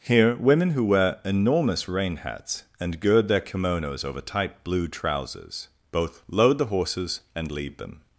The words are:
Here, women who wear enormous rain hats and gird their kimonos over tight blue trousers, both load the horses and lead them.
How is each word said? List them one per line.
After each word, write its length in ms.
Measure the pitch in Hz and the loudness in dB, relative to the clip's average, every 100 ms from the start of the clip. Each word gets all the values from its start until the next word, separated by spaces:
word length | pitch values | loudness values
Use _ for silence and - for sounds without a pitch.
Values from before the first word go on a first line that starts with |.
Here, 320 | - 120 113 | 4 6 6
women 360 | 120 123 151 180 | 4 4 4 2
who 140 | 143 | 0
wear 320 | 107 98 92 - | 4 4 4 0
enormous 640 | 98 98 107 156 139 87 - | -2 2 4 2 0 -2 -4
rain 300 | 92 95 80 | -4 -2 -4
hats 460 | 67 53 - - _ _ | -8 -10 -10 -12 _ _
and 200 | 87 82 | -8 -2
gird 280 | 101 113 104 | 4 4 4
their 140 | 101 | 0
kimonos 640 | - 95 92 87 76 67 | 0 -4 -2 -2 -4 -6
over 160 | 71 67 | -8 -8
tight 440 | - 101 95 - | -6 -4 -4 -8
blue 240 | - 90 82 | -4 -2 -2
trousers, 800 | - 82 71 64 - 50 - - _ _ | -4 -4 -4 -6 -14 -16 -16 -18 _ _
both 320 | 85 82 - - | -4 -4 -8 -6
load 300 | 92 120 143 | 2 4 4
the 160 | 123 | 0
horses 480 | 98 85 - 87 - _ | -2 -2 -4 -8 -10 _
and 160 | 82 78 | -8 -6
lead 280 | 73 71 - | -6 -8 -10
them. 220 | 50 78 _ | -16 -16 _